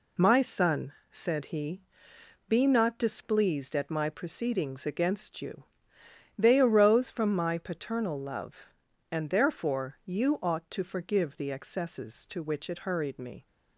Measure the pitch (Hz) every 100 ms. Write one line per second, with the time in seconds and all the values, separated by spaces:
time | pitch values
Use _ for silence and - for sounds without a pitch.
0 | _ - 185 254 254 - 175 143 131 -
1 | _ - - 156 147 156 147 185 _ _
2 | - - - _ _ 226 277 254 226 -
3 | - - - 214 202 147 135 147 143 156
4 | 151 - 165 - 240 214 139 135 151 147
5 | 175 202 - - 139 139 - _ _ _
6 | - - _ - 226 269 254 214 208 226
7 | 254 - 214 190 165 170 - 170 - 226
8 | 208 143 139 120 113 - - _ _ _
9 | _ 165 151 185 277 - 160 135 131 -
10 | - 185 269 302 175 165 _ - 180 185
11 | 175 208 156 - 139 135 - 190 170 -
12 | 113 - - 180 151 147 - 170 196 175
13 | 143 131 123 123 _ _ _